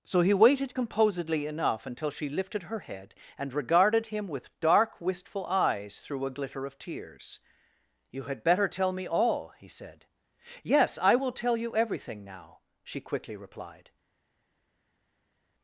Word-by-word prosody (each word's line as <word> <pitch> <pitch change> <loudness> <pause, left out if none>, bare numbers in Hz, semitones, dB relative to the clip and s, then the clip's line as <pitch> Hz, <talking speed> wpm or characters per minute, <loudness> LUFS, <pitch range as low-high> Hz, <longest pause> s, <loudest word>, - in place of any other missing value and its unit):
So 180 - +3
he 190 +4 +4
waited 250 +6 +5
composedly 200 - 0
enough 150 -7 -1
until 145 +5 -4
she 145 +1 -4
lifted 190 +6 -4
her 220 +5 -6
head 95 - -12 0.2
and 140 -1 -6
regarded 185 - +4
him 210 -2 -5
with 140 -6 -9
dark 175 +7 +4
wistful 185 +2 -4
eyes 105 - 0
through 135 -2 -5
a 135 - -2
glitter 135 0 -6
of 140 0 -9
tears. - - -8 0.7
"You 135 +2 -8
had 140 0 -7
better 180 +4 +4
tell 185 0 0
me 185 -1 -6
all," 230 +8 +1
he - - -19
said. - - -7 0.6
"Yes, - - +4
I - - +6
will 255 0 +1
tell 240 -1 0
you 230 0 -5
everything 205 - -2
now," 95 -3 -16 0.2
she - - -6
quickly - - -6
replied. - - -15
180 Hz, 155 wpm, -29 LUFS, 140-215 Hz, 0.7 s, I